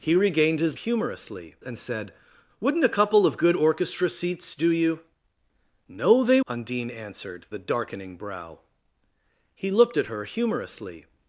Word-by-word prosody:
He 160 +2 +2
regained 160 -5 +3
his 160 -1 0
humorously 235 -1 -4
and - - -7
said: - - -2 0.5
"Wouldn't 310 +4 0
a 255 - +6
couple 210 0 +4
of - - +1
good 170 0 +4
orchestra 175 +3 +2
seats 175 +1 -1
do 165 +3 +1
you?" 165 -1 +1 0.9
"No; 255 +3 +4
they," 260 +2 +6
Undine 120 +1 -5
answered 105 -5 -9
a 105 - -7
darkening 95 -2 -5
brow. 90 -4 -11 0.9
He 195 - -5
looked 240 +4 +4
at - - +1
her 105 -2 -7
humorously. 215 - -4
165 Hz, 145 wpm, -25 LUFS, -, 0.9 s, a